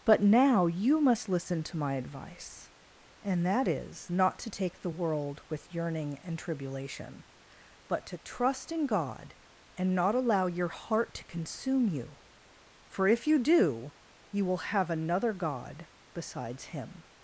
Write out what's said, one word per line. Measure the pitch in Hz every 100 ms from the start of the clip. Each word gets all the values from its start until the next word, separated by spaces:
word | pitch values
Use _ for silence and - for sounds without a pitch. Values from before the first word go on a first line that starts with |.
But | - 214
now | 202 226 277 220
you | 175 170 226 311
must | 285 233 -
listen | 180 - 170
to | 160 160
my | 143
advice, | 135 131 143 - 175 - - - - - - - -
and | 202 175
that | 175 220 240
is | 135 - 160 -
not | 175 190 -
to | 226
take | - 185 -
the | 180
world | 160 170 151 143 143 -
with | 151 -
yearning | 170 165 160 147 143
and | 180 160
tribulation, | - 147 135 135 139 - 110 - - - - - - - -
but | 220 -
to | 180
trust | - - 247 269 -
in | 330 294
God | 196 135 - - - - - - -
and | 185
not | 185 180
allow | 240 254 196 185
your | 175 175
heart | - - 220 -
to | -
consume | - 170 160 - 262 269 226
you, | 151 - - - - - - - - -
for | - 190
if | 233 302
you | 302
do | 247 339 175 113 135 - - - -
you | 202
will | 185 180
have | - 208 170
another | 160 160 180 233
god | 190 170 131 117 - 160 - -
besides | 180 - 156 117 131 -
Him. | 151 120 - - -